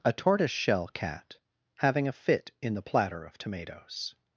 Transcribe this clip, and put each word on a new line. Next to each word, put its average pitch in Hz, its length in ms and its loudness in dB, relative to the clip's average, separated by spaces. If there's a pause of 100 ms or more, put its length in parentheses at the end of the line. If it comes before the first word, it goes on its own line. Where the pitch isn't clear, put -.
"A 120 80 4
tortoise 185 400 2
shell 92 360 0
cat - 500 -8 (400)
having 139 300 2
a 135 40 -2
fit - 400 0 (100)
in 113 120 -2
the 101 80 -2
platter 92 420 0
of 78 140 -18
tomatoes." 87 800 -10 (200)